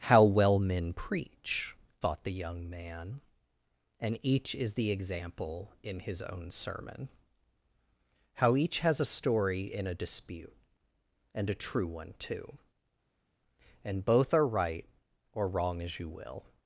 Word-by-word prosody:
"How 115 -4 +11
well 100 -1 +7
men 90 -3 0
preach," 90 - -4 0.2
thought - - -2
the 95 - -4
young 85 -1 -7
man, 85 +8 -11 0.8
"and 115 0 -2
each 135 0 +1
is 115 -5 -1
the 110 -2 0
example 90 -1 -5
in 95 -4 -7
his 95 -1 -6
own 90 -1 -10
sermon. - - -4 1.2
How 120 0 +5
each 150 +5 +2
has 165 -3 +4
a - - +5
story 95 -4 +2
in 100 0 -6
a 90 -2 -5
dispute, 85 -2 -3 0.8
and 105 -1 -2
a 100 - -3
true 90 - -1
one, 85 -1 -11
too, - - -8 1.3
and 95 -2 -4
both 125 +8 +5
are 155 -3 +7
right 90 -8 -2 0.4
or 100 -2 -1
wrong 90 -2 -1
as 85 +1 -6
you 85 -2 -7
will!" - - -13
95 Hz, 140 wpm, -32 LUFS, 85-110 Hz, 1.3 s, How